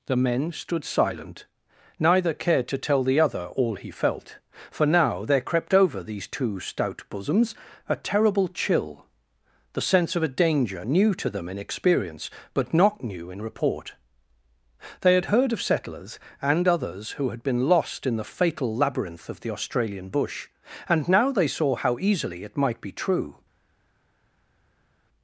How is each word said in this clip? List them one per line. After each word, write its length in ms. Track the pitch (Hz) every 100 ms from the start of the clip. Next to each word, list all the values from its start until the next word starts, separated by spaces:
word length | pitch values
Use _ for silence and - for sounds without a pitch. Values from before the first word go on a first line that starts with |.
| -
The 80 |
men 360 | 127 127 123 156
stood 320 | - - 165
silent 600 | - - 104 87 - 90 - _ _ _ _ _
neither 340 | 156 185 170
cared 340 | 156 180 151 123
to 120 | 131
tell 240 | - 139
the 160 | 127 139
other 260 | 160 92 87
all 200 | - 120
he 160 | 98 113
felt 480 | - 139 78 - - _ - -
for 160 | - 147
now 360 | 175 135 92
there 160 | 117 139
crept 320 | - 165 -
over 280 | 190 185 107
these 260 | 90 104 -
two 320 | - 120 98
stout 440 | - - 104 - -
bosoms 420 | 101 101 190 233 - - - -
a 80 |
terrible 520 | 147 - 202 214 196 185
chill, 580 | - - 165 76 73 _ _ _ _ _ _ _
the 80 | -
sense 340 | - 185 170
of 80 | 175
a 40 | 156
danger 560 | 131 170 147 110 92
new 320 | 95 165 214 185
to 120 | -
them 200 | 95 87
in 100 | 98
experience, 720 | 101 - 180 160 90 78 - - -
but 180 | - 123
not 300 | 160 202 -
new 300 | 117 92 85
in 100 | 92
report. 540 | 110 - 147 76 - - _ _ _ _ _ _ _ _ - -
They 140 | 185 185
had 100 | 175
heard 260 | 220 262
of 100 | 226
settlers 580 | - 156 - 78 101 - - -
and 280 | 139 160 180
others 440 | 170 123 92 110
who 180 | - 135
had 120 | 117
been 260 | 135 120 135
lost 380 | 170 - - 135
in 100 | 113
the 80 |
fatal 520 | 107 - 175 165 120 110
labyrinth 520 | 139 131 92 85 -
of 120 | -
the 100 | 113
Australian 600 | 104 - 131 113 98 95
bush, 380 | 143 120 - - _ - - -
and 200 | 165 160
now 240 | 190 262
they 160 | 262 151
saw 280 | - 147 120
how 220 | 135 123
easily 460 | 190 190 101 87
it 120 | 104 -
might 240 | 135 117
be 120 | 98
true. 480 | - - 180 76 - _ _ _ _ _ _ _ _ _ _ _ _ _ _ _ _ _ _